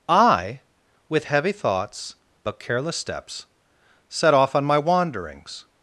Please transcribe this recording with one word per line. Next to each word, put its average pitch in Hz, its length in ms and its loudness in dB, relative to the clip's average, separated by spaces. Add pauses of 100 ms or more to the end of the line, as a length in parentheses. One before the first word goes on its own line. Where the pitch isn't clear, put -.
I, 135 540 2 (480)
with 151 160 0
heavy 147 260 0
thoughts 104 640 -4 (280)
but 104 160 -8
careless 135 380 -4
steps, - 500 -12 (640)
set 160 240 2
off 135 220 4
on 139 100 2
my 147 140 2
wanderings. 139 880 -4 (160)